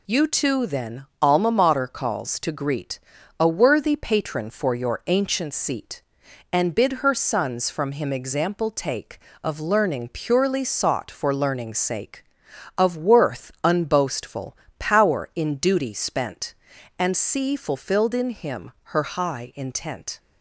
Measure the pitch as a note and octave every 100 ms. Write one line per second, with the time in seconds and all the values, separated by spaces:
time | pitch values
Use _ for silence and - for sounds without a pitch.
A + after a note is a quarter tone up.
0 | - A#3+ D#4 - C#4+ C4+ A#3 C#3 A#2 A#2+
1 | C3+ _ C#3+ D3+ A3+ A3+ F3 C#3 B2+ -
2 | B2+ G#2 G#2 - - D3+ C#3+ B2+ - -
3 | _ - - _ E3 E3 B3 D4+ D4+ D4
4 | - G#3+ - C3 A2 - C#3 B2 B2 A2+
5 | - F#3 G3 - D#3 - - A#2+ _ -
6 | _ _ - - _ F3+ F3 E3 B3+ B3+
7 | C#4 C4 - G#3 C#3+ A#2+ - - C#3 C#3+
8 | C#3+ C3+ B2+ C#3 F3 G3+ A3 - F3 A#2+
9 | - - - - - D3+ D#3 G#3+ G3+ C3+
10 | A#2+ - - A#3+ C4+ C4+ C4 - F3+ B2
11 | - - C#3+ C#3 C#3+ B2+ A2+ A2 - A2+
12 | - - _ _ _ - - - F#3 E3+
13 | E3 A#3 C#3 A#2+ - - E3+ F3 D#3 D3
14 | C3+ - - G#2+ F#2+ _ _ _ - G#3+
15 | G3+ A#2+ - - D#3 C#3 F3+ F#3 B2+ G#2
16 | - C#3 A#2+ - - _ _ - - -
17 | F#3 F#3 - C#4 C4+ C#4 - C#3 - G3
18 | A3+ B3 B3+ A3 D#3 A#2 A#2+ _ - D#3
19 | C#3+ - F3+ B2+ B2 - C3 - D#3+ G#2
20 | - - _ _